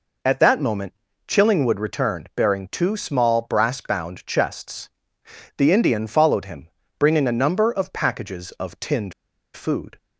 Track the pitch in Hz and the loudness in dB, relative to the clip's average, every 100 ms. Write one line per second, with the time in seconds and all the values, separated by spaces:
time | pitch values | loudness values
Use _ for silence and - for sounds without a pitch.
0 | _ _ 131 131 185 254 135 101 98 _ | _ _ -2 4 4 4 -2 -2 -6 _
1 | _ _ - - 214 190 123 101 104 - | _ _ -2 2 4 4 2 0 -2 -2
2 | 123 87 92 - 107 98 95 - 180 214 | -2 -2 -8 0 0 0 -4 -4 -2 -2
3 | - 135 120 117 113 107 113 135 - 98 | -4 0 2 0 0 0 0 -2 -4 -4
4 | 82 92 - - 113 - - - - _ | -4 -10 -4 -2 -2 -6 -14 -16 -16 _
5 | _ _ - - - - 139 202 180 107 | _ _ -20 -20 -20 0 4 4 2 0
6 | 110 156 156 110 95 78 82 _ _ _ | 0 2 4 2 -4 -14 -16 _ _ _
7 | 151 160 131 117 139 185 220 214 - - | 2 4 2 2 0 2 0 0 -6 -2
8 | 139 - 104 90 92 - 92 - - 131 | -4 -2 -8 -10 -10 -8 -8 -8 -4 -2
9 | 98 - _ _ _ - - 123 78 - | -2 -10 _ _ _ -8 -4 -4 -6 -20
10 | _ | _